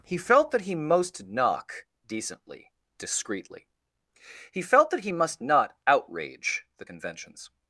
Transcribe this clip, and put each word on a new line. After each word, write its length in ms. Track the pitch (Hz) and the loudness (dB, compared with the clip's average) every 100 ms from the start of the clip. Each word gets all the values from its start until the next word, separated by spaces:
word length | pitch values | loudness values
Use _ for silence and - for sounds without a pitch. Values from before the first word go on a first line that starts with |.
He 140 | - 175 | -6 -8
felt 340 | - 254 302 | 4 4 4
that 100 | 240 | -2
he 140 | 190 | -2
most 500 | 170 151 175 180 - | -4 2 2 2 -8
knock 600 | 95 104 120 80 - - _ _ _ | -8 0 2 0 -6 -16 _ _ _
decently, 640 | 110 - - - - - _ _ _ | -8 -8 -12 -16 -20 -20 _ _ _
discreetly; 680 | - - - 98 - - _ _ _ _ _ _ - - - | -8 -6 -4 -8 -8 -20 _ _ _ _ _ _ -20 -20 -12
he 100 | 185 | -10
felt 300 | - 262 311 | 4 4 4
that 120 | 349 | 0
he 100 | 202 | -4
must 300 | 170 160 - | -2 -2 -2
not 360 | 123 147 110 _ - | 2 2 2 _ 2
outrage 800 | 139 - 85 73 131 - - _ _ | 2 2 -10 -10 -6 -6 -6 _ _
the 60 | |
conventions. 680 | - 85 85 82 - - - _ | -18 -10 -10 -10 -18 -20 -20 _